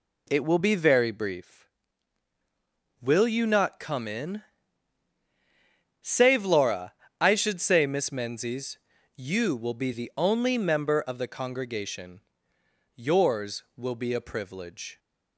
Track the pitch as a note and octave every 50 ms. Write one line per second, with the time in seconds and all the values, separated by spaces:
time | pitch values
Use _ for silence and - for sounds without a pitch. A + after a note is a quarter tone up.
0 | _ _ _ _ _ - C#3+ D3 C#3+ D#3 E3+ F3 E3 G#3 G#3+ F3+ D#3 D#3 C3+ B2+
1 | A#2+ A#2 G#2+ G#2 A2 G2+ F#2 F2+ - _ _ _ _ _ _ _ _ _ _ _
2 | _ _ _ _ _ _ _ _ _ _ _ _ _ _ _ _ _ _ _ _
3 | A#2+ B2+ D3 F#3 A3+ A#3+ A3 A#3 A#3 A3 G#3+ G#3 F#3 - _ _ - - D3+ B2+
4 | A#2 G#2+ G#2 A2+ C#3 F3 G3 G#3+ - _ _ _ _ _ _ _ _ _ _ _
5 | _ _ _ _ _ _ _ _ _ _ _ _ _ _ _ _ _ _ _ _
6 | _ - - - A#3+ B3+ C4+ A#3+ G3 F#3+ E3+ D3+ C3+ A#2+ G#2 F2+ F2+ F#2 _ _
7 | _ _ _ _ D#3+ F#3 G#3+ G#3 - G#3+ G3+ F3 - - F#3 E3+ D3 C3+ C#3 C#3+
8 | C#3 - C#3 C3 A#2+ A#2 A#2+ A2 B2 A#2+ B2 C3+ C3+ - - _ _ _ _ _
9 | _ _ _ - B2+ C3 F3+ A3+ A#3+ G3 C#3 A2+ A2+ A#2+ A#2 A#2 C3 C3 A#2 A#2
10 | A#2+ - _ - E3 G3 A3 A#3 A#3+ B3+ B3+ A#3+ G#3 E3+ D#3 D3+ D3 C#3+ D3+ D3+
11 | - B2+ B2+ B2 B2+ - - - C3 B2+ B2+ C3 C3 A#2+ A#2 G#2+ G2+ - - -
12 | F#2 F2+ F2+ G2 _ _ _ _ _ _ _ _ _ _ _ _ _ _ _ -
13 | A#2 C3+ E3 F#3+ F#3 D3 A#2 G#2 G#2 G2+ G2+ - _ _ _ - A#2+ B2+ B2 A#2
14 | B2 A#2+ A#2+ A#2+ - - - A#2 G2+ F#2 F#2+ F#2 F2 F2 - - - - - _
15 | _ _ _ _ _ _ _